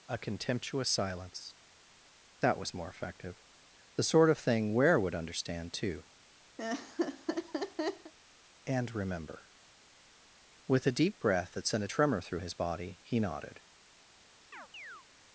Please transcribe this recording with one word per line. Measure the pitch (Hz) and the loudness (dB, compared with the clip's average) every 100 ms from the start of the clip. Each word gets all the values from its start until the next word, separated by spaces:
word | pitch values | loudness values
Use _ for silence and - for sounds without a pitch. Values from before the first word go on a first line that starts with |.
| - | -6
A | 127 | -6
contemptuous | - 101 - 123 - 139 127 | -4 -4 -2 -2 -2 -4 0
silence. | - 95 90 90 - - - - - - - - - - - | 0 -2 -4 -10 -12 -16 -20 -20 -20 -20 -20 -20 -20 -20 2
That | 135 101 | 2 2
was | 92 | -2
more | 92 82 | -6 -8
effective. | - 92 - 90 - - - - - - | -8 -10 -8 -12 -12 -20 -20 -20 -20 -8
The | - | -2
sort | 117 160 160 | 4 8 8
of | 151 | 6
thing | - 113 107 | 4 2 4
Ware | 110 147 156 | 6 6 6
would | 92 | 4
understand, | 85 80 - - 85 85 | -2 -4 -6 -6 -6 -6
too. | - 107 80 - - - - - - 226 247 - - 339 - - 330 - 277 403 - 320 - 311 - - - - - - | -4 -4 -4 -12 -20 -20 -20 -20 -10 -6 -6 -8 -4 -4 -4 -6 -6 -6 -6 -6 -2 -4 -4 -18 -20 -20 -20 -20 -12 -2
And | 131 117 | -2 0
remember. | 113 95 87 76 - - - - - - - - - - - - - - | -2 -2 -4 -6 -14 -18 -20 -20 -20 -20 -20 -20 -20 -20 -20 -20 -16 2
With | 131 139 | 4 4
a | |
deep | 123 170 - | 2 2 2
breath | 113 92 90 | 2 2 0
that | 101 - | -6 -2
sent | 110 | -2
a | 101 | 0
tremor | - 147 104 | 2 4 2
through | - 87 | -2 -6
his | 90 | -6
body, | - 87 85 90 90 | -4 -4 -2 -8 -12
he | - 120 | -2 0
nodded. | 101 73 - - - - - - - - - - - 1077 - 1077 1077 1077 1017 - - | 0 -4 -10 -16 -20 -20 -20 -20 -20 -20 -20 -20 -20 -20 -18 -16 -16 -18 -20 -20 -20